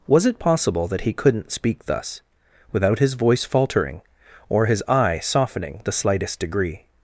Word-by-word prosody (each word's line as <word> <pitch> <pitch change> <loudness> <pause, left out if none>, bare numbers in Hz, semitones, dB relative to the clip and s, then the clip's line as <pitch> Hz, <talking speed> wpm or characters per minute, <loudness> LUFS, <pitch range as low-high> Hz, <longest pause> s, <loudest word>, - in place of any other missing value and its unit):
Was 160 - +6
it 250 -2 +1
possible 160 - +1
that 95 0 -4
he 110 - -2
couldn't 120 -7 +1
speak 115 -2 -3
thus, - - -5 0.5
without 105 +2 +2
his 135 -1 +3
voice 120 0 +3
faltering, 135 0 0 0.5
or 110 +2 +2
his 110 -4 +1
eye 115 -12 +3
softening - - -1
the - - -3
slightest 100 0 -1
degree? 90 -2 -4
115 Hz, 160 wpm, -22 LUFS, 95-130 Hz, 0.5 s, Was